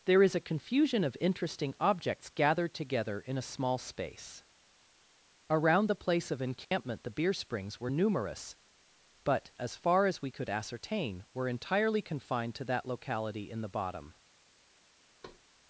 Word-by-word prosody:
There 190 Hz, 0 st, +9 dB
is 190 Hz, -, +6 dB
a 175 Hz, -, +1 dB
confusion 240 Hz, -, +2 dB
of -, -, -1 dB
interesting 165 Hz, -5 st, 0 dB
objects 200 Hz, -5 st, +1 dB
gathered 160 Hz, +3 st, +3 dB
together 120 Hz, -9 st, -2 dB
in 130 Hz, +4 st, -5 dB
a 130 Hz, -, -4 dB
small 130 Hz, -2 st, -1 dB
space. 125 Hz, -, -9 dB, 1.0 s
Around 160 Hz, +6 st, +5 dB
the 210 Hz, -, +2 dB
place 175 Hz, -2 st, 0 dB
of 145 Hz, -4 st, -2 dB
encampment 130 Hz, -, -3 dB
the 125 Hz, -, -7 dB
Beer 165 Hz, -, +2 dB
Springs 105 Hz, -, -5 dB
were 125 Hz, +2 st, -3 dB
numerous; 190 Hz, +10 st, 0 dB, 0.7 s
but, -, -, +1 dB
as -, -, -5 dB
far 185 Hz, +3 st, +5 dB
as 180 Hz, -6 st, 0 dB
we 135 Hz, -, -4 dB
could 130 Hz, -1 st, -7 dB
ascertain, 110 Hz, -, -4 dB
were 130 Hz, 0 st, -1 dB
entirely 200 Hz, -, +2 dB
confined 125 Hz, -, -4 dB
to -, -, -7 dB
that 125 Hz, -1 st, -1 dB
locality 110 Hz, -4 st, -4 dB
in 115 Hz, -1 st, -6 dB
the 110 Hz, -, -5 dB
bottom. 90 Hz, -5 st, -6 dB
140 Hz, 150 wpm, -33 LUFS, 120-180 Hz, 1.0 s, There